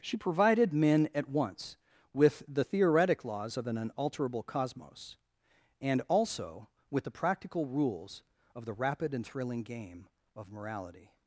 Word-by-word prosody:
She 245 - -4
provided 215 +3 +4
men 155 0 +5
at 145 -1 -3
once 135 - -3 0.4
with 145 +2 +5
the 140 -1 0
theoretic 175 0 +4
laws 110 +1 -6
of 125 -1 -5
an 115 -1 -3
unalterable 125 +1 -4
cosmos 130 -2 -7 0.6
and 135 -1 +1
also 210 +6 0 0.2
with - - -2
the - - -7
practical 185 -5 -2
rules 135 -1 -3 0.3
of 120 -1 -12
the 115 - -7
rapid 140 +5 -2
and 115 -4 -4
thrilling 125 -4 -6
game 100 -6 -13 0.3
of 105 -2 -15
morality. 100 -4 -11
135 Hz, 145 wpm, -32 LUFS, 115-155 Hz, 0.6 s, men